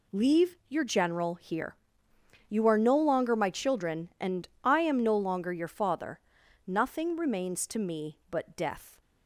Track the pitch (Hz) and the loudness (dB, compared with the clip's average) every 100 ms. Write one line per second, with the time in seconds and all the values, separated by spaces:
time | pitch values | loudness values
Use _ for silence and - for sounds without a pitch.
0 | _ 196 254 311 359 - _ 294 254 214 | _ 0 4 4 4 -2 _ -4 0 0
1 | 175 170 170 175 - 160 - - _ _ | 0 0 -2 -4 -6 -6 -6 -12 _ _
2 | _ _ _ - _ 214 220 214 226 285 | _ _ _ -20 _ 2 4 6 4 4
3 | 311 262 247 226 196 - 269 262 165 160 | 4 2 2 0 0 0 -2 -2 -2 -4
4 | 170 _ 190 185 - _ 254 302 330 262 | -8 _ -4 -4 -6 _ 0 2 2 2
5 | 226 208 190 180 175 175 165 - 202 160 | 2 0 0 -4 -4 -6 -8 -4 -2 -2
6 | - 156 _ _ _ _ - 190 254 - | -6 -12 _ _ _ _ -4 -2 -2 -2
7 | 339 330 330 196 180 175 - 226 190 160 | -4 -2 -2 -2 -4 -6 -6 -4 -4 -6
8 | 151 - _ 160 - - 151 127 - - | -8 -12 _ -8 -8 -6 -6 -6 -16 -20
9 | _ _ | _ _